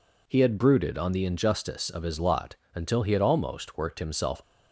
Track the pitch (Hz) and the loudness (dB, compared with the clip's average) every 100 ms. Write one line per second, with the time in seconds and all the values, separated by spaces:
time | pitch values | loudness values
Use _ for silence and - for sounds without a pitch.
0 | _ _ _ - 127 101 127 131 80 - | _ _ _ 2 2 4 4 4 2 -2
1 | 87 95 92 87 110 90 - - - - | -2 0 0 0 0 0 -4 -8 -8 -6
2 | 85 76 87 73 - - _ 90 82 117 | -6 -2 0 0 -2 -18 _ -8 -2 0
3 | 104 101 101 165 65 - - - 78 - | 2 2 4 2 -2 -8 -12 -6 -6 -4
4 | 80 78 73 - _ _ _ | -6 -4 -4 -6 _ _ _